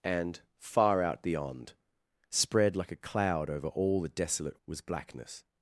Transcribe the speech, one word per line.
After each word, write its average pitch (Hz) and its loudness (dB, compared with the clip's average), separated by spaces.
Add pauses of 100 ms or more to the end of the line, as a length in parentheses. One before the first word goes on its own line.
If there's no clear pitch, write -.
And, 87 -2 (160)
far 104 4
out 85 -2
beyond, 71 -4 (560)
spread 104 4
like 92 -2
a 85 -10
cloud 87 0
over 73 -4
all 95 0
the 80 -4
desolate 80 -4
was 78 -10
blackness. - -10 (180)